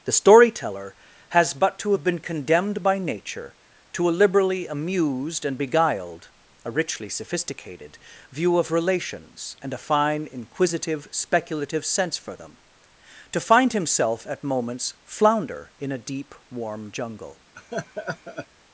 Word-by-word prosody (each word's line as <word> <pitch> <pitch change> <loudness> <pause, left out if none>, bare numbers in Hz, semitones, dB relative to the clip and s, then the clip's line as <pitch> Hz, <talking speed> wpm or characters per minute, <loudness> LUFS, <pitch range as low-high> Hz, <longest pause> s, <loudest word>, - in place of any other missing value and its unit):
The - - -3
storyteller 195 - +7 0.3
has 170 -1 +4
but 190 +8 +1
to 205 -1 0
have 195 - +1
been 180 -2 +1
condemned 170 +6 0
by 195 0 +3
nature 155 - -7 0.4
to 175 0 +1
a 165 - +1
liberally 190 -2 +3
amused 155 -1 -3
and 135 -2 -3
beguiled, 135 - -1 0.4
a - - -6
richly - - -3
sophisticated, 75 -4 -7 0.3
view 175 +5 +1
of 165 -1 0
relations 170 +2 -3
and 135 -1 -8
a 125 - -6
fine 150 0 0
inquisitive 155 +5 -3
speculative 155 -2 -2
sense 180 +1 0
for - - -13
them, - - -20 0.7
to - - -1
find 240 +1 +6
himself 130 - 0
at 145 0 -8
moments 125 -2 -3
flounder 215 0 0
in 140 -1 -7
a 135 - -5
deep 135 +4 -10 0.2
warm 110 -3 -9
jungle. 115 -2 -10
155 Hz, 130 wpm, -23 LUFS, 130-180 Hz, 0.7 s, storyteller